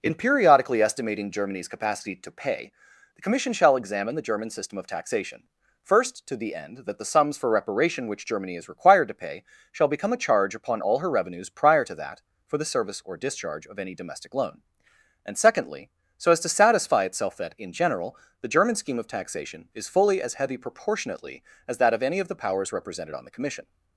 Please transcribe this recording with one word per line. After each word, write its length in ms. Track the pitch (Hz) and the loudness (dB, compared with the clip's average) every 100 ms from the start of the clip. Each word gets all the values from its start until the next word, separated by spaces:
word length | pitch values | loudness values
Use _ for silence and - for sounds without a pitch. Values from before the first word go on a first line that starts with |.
"In 120 | 160 | -2
periodically 640 | 160 233 285 180 135 127 117 | -2 0 6 8 8 6 2
estimating 480 | 107 - 110 104 101 | 2 2 -4 -4 -4
Germany's 380 | 104 101 95 - | -4 -4 -4 -10
capacity 480 | - 107 101 104 | -6 -4 -4 -8
to 160 | 90 - | -10 -12
pay, 400 | - 139 71 - _ - _ _ | -8 -6 -6 -8 _ -20 _ _
the 60 | _ | _
Commission 320 | - 262 254 | -2 -2 -2
shall 220 | 226 160 | 6 6
examine 400 | 131 101 101 104 | 6 0 -4 -2
the 60 | 151 | -4
German 280 | - 104 110 | -4 -4 -4
system 280 | - 95 98 | -8 -8 -8
of 100 | 90 | -6
taxation, 560 | 85 - 113 95 64 _ _ _ _ | -8 -4 -4 -4 -14 _ _ _ _
first, 420 | - 208 254 - | 2 2 2 -8
to 100 | - | -10
the 200 | 123 110 | -8 -6
end 300 | 82 73 123 104 | -8 -12 -12 -10
that 100 | 104 | -8
the 80 | |
sums 320 | 107 156 147 143 | 2 2 2 0
for 140 | 127 | 2
reparation 560 | 110 - 101 165 151 117 | 2 2 0 0 0 -6
which 180 | 101 | -8
Germany 300 | - 107 95 | -4 -4 -4
is 140 | 87 - | -8 -12
required 400 | 90 180 196 117 | 4 8 8 4
to 40 | |
pay 300 | 82 82 80 _ - _ | -4 -10 -10 _ -20 _
shall 160 | - 147 | 0 0
become 240 | 147 202 | 0 -4
a 120 | 247 | -4
charge 320 | - 104 98 | 2 2 2
upon 260 | 110 - 113 | -4 -4 -2
all 200 | 98 127 | 0 0
her 120 | 180 | 2
revenues 380 | 120 90 87 95 | -2 -2 -10 -14
prior 340 | - 147 156 | 2 4 4
to 120 | 120 | 0
that 260 | 76 71 - _ _ _ | -8 -10 -12 _ _ _
for 100 | 147 | -6
the 80 | |
service 360 | 151 127 101 - | -2 -2 -2 -8
or 120 | - 85 | -12 -8
discharge 500 | 117 - 85 76 - | -6 -6 -8 -8 -10
of 100 | 101 | -10
any 160 | 95 | -10
domestic 400 | 87 87 67 - | -10 -12 -12 -8
loan, 280 | 135 101 - _ _ _ _ _ _ | -6 -6 -8 _ _ _ _ _ _
and 120 | - 104 | -10 4
secondly, 540 | 226 220 92 71 - _ _ _ | 4 4 -8 -14 -18 _ _ _
so 140 | 175 | 2
as 80 | 165 | 2
to 100 | 170 | 2
satisfy 540 | - 214 214 - 117 | 4 6 4 2 2
itself 320 | 95 - 98 | 2 -2 -6
that, 200 | - 85 - | -6 -10 -10
in 160 | 95 | -14
general, 440 | 85 170 101 95 - _ _ | -2 -2 0 -6 -10 _ _
the 100 | 120 | -2
German 280 | 151 214 226 | 2 2 -2
scheme 220 | - 120 | -4 -6
of 80 | 107 | -6
taxation 640 | 104 92 82 73 82 - | -8 -8 -10 -10 -14 -16
is 140 | - - | -14 -2
fully 320 | 185 202 190 | 2 2 2
as 140 | 123 | -4
heavy 220 | - 135 127 | -6 -6 -6
proportionately 840 | - - - 214 - 87 - - _ _ - | -10 -8 -4 -4 -4 -8 -12 -16 _ _ -10
as 100 | 120 | 2
that 160 | 120 | 4
of 100 | 110 | 4
any 180 | 131 185 | 0 -2
of 80 | 180 | -6
the 60 | 180 | -6
Powers 340 | 98 98 95 | -2 -2 -2
represented 440 | 98 - 82 78 | -6 -8 -10 -10
on 100 | 69 | -12
the 80 | 62 | -14
Commission." 340 | - 139 - - _ _ | -8 -8 -8 -16 _ _